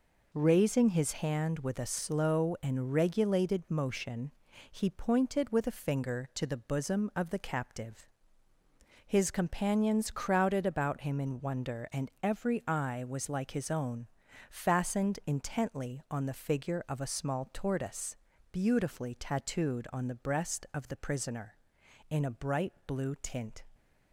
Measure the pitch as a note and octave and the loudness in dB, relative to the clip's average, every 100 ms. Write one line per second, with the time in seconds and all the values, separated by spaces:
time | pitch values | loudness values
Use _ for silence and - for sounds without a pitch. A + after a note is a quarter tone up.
0 | _ _ _ D3+ D#3 E3+ G#3+ B3 A#3+ E3+ | _ _ _ 2 6 8 6 6 6 4
1 | C#3+ - D#3 D3+ D#3+ D#3 C3 B2+ A#2+ - | 0 -2 -2 0 0 -2 -4 -4 -4 -6
2 | - D3+ D#3 D#3+ E3 F3 C#3 C3 B2+ C#3+ | -2 2 4 4 2 0 -2 0 2 2
3 | F3 F#3+ G#3 F#3+ F#3 F#3+ - D#3 C3+ - | 4 2 2 4 2 0 0 -2 -2 -4
4 | - A#2 C3+ _ _ - - - G3 - | -6 -6 -6 _ _ -20 -20 -2 -2 -2
5 | - A#3+ C4 C#4+ C#4 A3+ A#3 - - C3+ | 2 2 4 0 2 2 0 -4 -2 0
6 | B2 B2 C3 - C#3+ B2+ - D3 C#3+ G3 | 0 -4 -6 -6 -4 -4 -2 -2 0 0
7 | G#3 - F3 - - C3 B2 - A2+ A2 | 0 -2 -2 -4 -2 -4 -4 -10 -10 -12
8 | - _ _ _ _ _ _ _ _ - | -20 _ _ _ _ _ _ _ _ -20
9 | - G3+ F#3 - F3 - G3+ G#3 A3 A3 | 2 4 4 0 -2 0 2 2 4 2
10 | A3 - - F#3 F#3+ G3 F#3 D3+ C#3+ - | 0 -4 2 4 4 2 0 0 0 0
11 | C#3+ C#3 C3+ B2 C#3 C3 B2+ A#2 A#2+ C#3 | -2 0 -2 -4 -4 -2 -4 -6 -6 -4
12 | C3+ _ G3 G#3+ A#3+ A#3 - D#3 C3+ B2 | -4 _ -2 0 0 0 0 0 0 -2
13 | B2+ C3+ - C#3+ C3 C#3+ - D#3+ B2+ A#2 | -4 -4 -2 -4 -2 -4 -2 -2 0 -4
14 | A#2+ _ _ - - - - F3 F3+ G3+ | -8 _ _ -20 -18 -2 2 2 2 0
15 | G3 G3 - C#3+ - - A3+ C#3+ B2 C3 | 0 0 -2 -2 0 -2 -2 -2 -6 -8
16 | - D3 C3+ B2+ - D3 D3+ E3+ - C3 | -6 -2 -2 -4 0 0 0 -4 -4 -6
17 | C3+ - C#3+ C3 C3 - G3 F#3 A#2+ - | -4 -4 -2 -4 -4 -4 -2 0 -2 -6
18 | - - _ _ _ F#3 G3+ A#3+ F3+ - | -8 -10 _ _ _ 0 4 4 2 -4
19 | B2 A#2+ - C#3 - - D#3 B2 A#2+ B2+ | -8 -6 -2 -2 0 0 0 0 -4 -4
20 | B2 A#2+ C3+ C#3+ F3 - - C#3+ - C3+ | -4 -4 0 0 0 -6 -6 -8 -6 -8
21 | - C#3+ C3 A#2 G#2 _ _ _ - - | -4 -2 -2 -6 -10 _ _ _ -20 -20
22 | - D#3 C#3 A#2 C#3 C#3+ F#3+ _ - C3+ | -2 0 0 -2 0 0 0 _ -6 -2
23 | C3+ C#3+ - B2+ A2 - - - _ _ | -2 -4 -6 -6 -8 -12 -18 -20 _ _
24 | _ | _